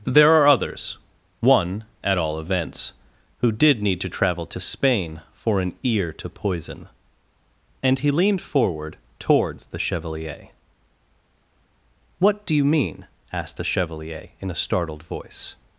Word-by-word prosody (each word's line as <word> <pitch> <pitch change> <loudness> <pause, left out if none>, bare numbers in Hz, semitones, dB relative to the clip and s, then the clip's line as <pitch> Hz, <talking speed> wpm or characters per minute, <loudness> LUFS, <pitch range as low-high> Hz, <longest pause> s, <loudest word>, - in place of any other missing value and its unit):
There 150 +6 +7
are 155 -2 +7
others, 145 -3 +2 0.4
one, 95 +5 +3 0.2
at 100 -1 +2
all 80 -2 -1
events, 85 -3 -2 0.4
who 120 - +2
did 120 0 +4
need 95 -3 +1
to 95 - -2
travel 85 -1 0
to - - -7
Spain 90 - +1
for 105 -4 0
an 90 -1 -3
ear 105 -10 0
to - - -8
poison;" 90 -6 -5 0.9
and 130 0 +3
he 145 - +2
leaned 185 +6 +3
forward 80 - -1 0.2
towards - - +1
the - - -8
Chevalier. 80 -2 -4 1.7
"What 205 +3 +3
do 155 - +2
you 145 - +4
mean?" 145 -1 +1 0.2
asked - - -5
the - - -4
Chevalier, 80 -2 -3
in 95 - -5
a 90 - -6
startled 80 -3 -1
voice. - - -7
95 Hz, 140 wpm, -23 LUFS, -, 1.7 s, There